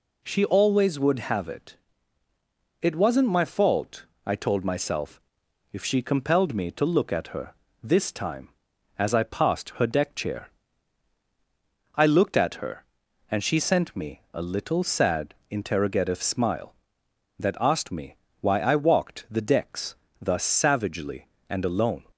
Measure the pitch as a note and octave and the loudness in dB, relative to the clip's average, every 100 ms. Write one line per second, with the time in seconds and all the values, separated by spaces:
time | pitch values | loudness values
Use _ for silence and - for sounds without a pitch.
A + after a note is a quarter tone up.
0 | _ _ - - G3+ G3 G#3 G3+ G3 C#3+ | _ _ -6 -2 4 4 4 4 2 2
1 | C#3 C3 - A2 E2 - - - _ _ | 2 2 0 -2 -2 -10 -14 -20 _ _
2 | _ _ _ _ _ _ _ _ E3+ D#3 | _ _ _ _ _ _ _ _ -2 2
3 | G#3+ B3 B3+ F3+ D#3+ - G3 F2+ C2 - | 4 4 4 2 0 2 2 2 -2 -14
4 | - _ - G2+ - G2+ F#2 F#2 - D#2+ | -20 _ -4 -2 0 0 0 -4 -2 -4
5 | D2 - _ _ _ _ _ G2+ - C3 | -4 -12 _ _ _ _ _ -10 -2 -2
6 | - C#3 C3 E3+ F#3 A2 F2 - F#3 E3 | 0 -2 2 2 2 -2 -4 -2 0 2
7 | - E2+ - D2+ C2 _ _ _ A2 F3+ | 0 -4 -4 -10 -10 _ _ _ 0 0
8 | - - F2+ C2+ - _ _ _ _ - | 0 -6 -8 -8 -14 _ _ _ _ -4
9 | G2+ A2+ A2 - D3 F2 - - A#2 C#3 | 0 0 0 0 0 0 -6 -2 0 0
10 | D3 - F2+ A#1+ - _ _ _ _ _ | -2 -4 -6 -6 -12 _ _ _ _ _
11 | _ _ _ _ _ _ _ _ _ - | _ _ _ _ _ _ _ _ _ 2
12 | D#3 D3+ G#3 - F2 - A#1 - _ _ | 4 6 4 2 0 -4 -10 -10 _ _
13 | _ _ _ G#2+ - D#3+ - F#3 E3+ - | _ _ _ -4 0 -2 2 0 0 -6
14 | D2+ C#2 _ - F2 F#2+ - E3+ F3+ - | -8 -10 _ -8 -4 -4 -2 -4 -2 0
15 | G2+ D#2+ D2+ _ _ G#2 - G2+ G2+ G2+ | 0 0 -6 _ _ -8 -2 0 2 0
16 | F2+ F2+ - - A2+ D#2+ - _ _ _ | 0 -2 -4 -2 -2 -2 -8 _ _ _
17 | _ _ _ - G2+ F2+ B2 D#3 - E2+ | _ _ _ -4 -4 0 0 0 -4 -8
18 | C#2 - _ _ G2 G2 G2 D3 D3+ B2+ | -10 -18 _ _ 0 2 2 2 4 2
19 | - - - A2 G#2+ C3+ - - - - | 0 -16 -6 -6 0 0 0 -12 -12 -14
20 | _ _ - F2+ - - D3 C#3 G2+ D#2+ | _ _ -2 -2 -2 0 2 0 -2 -6
21 | C#2+ C2 _ _ _ F#2+ F2+ F2+ A2+ D#2 | -10 -12 _ _ _ -4 -2 0 0 -2
22 | - | -12